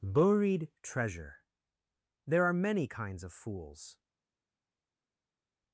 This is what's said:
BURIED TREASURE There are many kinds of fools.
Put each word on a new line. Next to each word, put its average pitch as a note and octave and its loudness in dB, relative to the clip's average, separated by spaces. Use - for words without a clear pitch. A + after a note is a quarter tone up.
BURIED F#3 4
TREASURE E2+ -6
There E3+ 2
are F3 2
many F#3 2
kinds G2 -8
of F2+ -12
fools. E2 -12